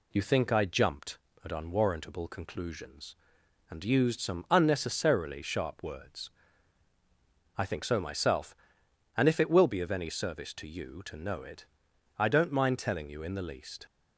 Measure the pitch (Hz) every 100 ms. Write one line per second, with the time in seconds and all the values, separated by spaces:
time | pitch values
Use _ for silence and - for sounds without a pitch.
0 | _ 101 - 131 117 110 98 - 104 67
1 | - - _ _ - 80 82 95 104 82
2 | - 90 85 - 82 - 82 78 65 69
3 | - - _ _ _ _ _ 82 98 135
4 | 123 113 - 90 - 180 156 143 120 -
5 | 160 113 76 69 73 113 78 - 80 67
6 | 73 - - _ _ _ _ _ _ _
7 | _ _ _ _ _ - 95 76 - 113
8 | 78 73 131 85 - - _ _ _ _
9 | _ - 139 160 160 170 160 98 87 95
10 | 82 - 95 76 67 - 78 85 67 78
11 | - 78 90 82 65 87 - _ _ _
12 | _ - 107 143 170 139 131 127 - 90
13 | 73 76 80 98 87 65 - - - _
14 | _